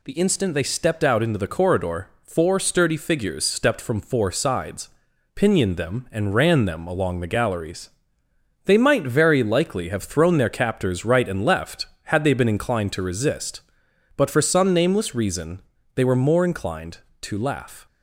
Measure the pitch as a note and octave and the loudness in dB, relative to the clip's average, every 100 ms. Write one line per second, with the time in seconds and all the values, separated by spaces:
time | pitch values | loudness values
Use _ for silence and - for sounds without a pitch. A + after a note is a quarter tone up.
0 | - C#3 F#3 - G3 D3 C3 - E3 D#3+ | -8 -2 -2 0 -2 -2 -2 -2 -2 0
1 | D3 A2+ A2+ G#2 G2 - F#3 A#2+ E2+ E2+ | 0 2 0 -2 -4 0 2 2 0 -6
2 | - _ - - E3+ F#3+ - F#3 E3+ D#3 | -10 _ -4 0 2 2 0 2 2 0
3 | - D#3+ G2 D2 - - B2 - - G#2+ | -2 -2 0 0 -2 0 0 0 -4 -6
4 | - B2 G2 - C#3 A#2+ D#2+ - - _ | -2 0 0 0 -2 -2 -6 -12 -16 _
5 | _ _ _ - G3+ F#3+ G#2 F2 D#2+ A2 | _ _ _ 2 4 4 2 0 -6 -8
6 | - A2 G#2 G#2 D#3+ D#3+ G2 D#2+ E2+ F2+ | -8 -4 0 2 4 4 2 -4 -8 -4
7 | F#2 F2+ F2 G#2+ A#2 F2+ D#2+ F2 - _ | -2 -4 -4 -2 -2 -4 -8 -14 -18 _
8 | _ _ _ _ _ _ - G#3 C4 C#4 | _ _ _ _ _ _ 2 4 4 2
9 | C3+ B2 D#3+ C#3+ G#2+ A#2 D#3+ G2 E2+ F#2+ | 0 2 4 4 2 0 0 -4 -6 -8
10 | - - E3+ E3 A2 - A#2+ - F#2+ F2+ | -2 2 4 4 0 0 -4 -2 -4 -2
11 | G#2+ B2+ G#2+ F#2+ A2+ F#3 D#2+ - - _ | 2 2 2 -2 0 0 -4 -12 -14 _
12 | - D#3 D3+ B2+ A#2 G#2 - A#2 G2+ - | -2 2 2 2 2 0 -2 -2 -2 -4
13 | F#2 F2+ C#3+ F2+ - - _ _ _ _ | -6 -2 -2 -4 -10 -12 _ _ _ _
14 | _ - C#3 D#3 - F3+ F#3+ F3 F3 G3 | _ -2 0 2 2 2 4 4 2 0
15 | A3+ A#2+ G#2 F2 D#2+ F2+ _ _ _ - | -2 -2 -2 -2 -8 -12 _ _ _ -2
16 | B2+ B2+ C3+ E3+ F3+ E3 F2 D#2+ E2 - | 2 2 4 2 2 -2 -6 -8 -12 -14
17 | _ _ - G2+ C3 F#2 - - - _ | _ _ -8 -6 -4 -6 -12 -20 -20 _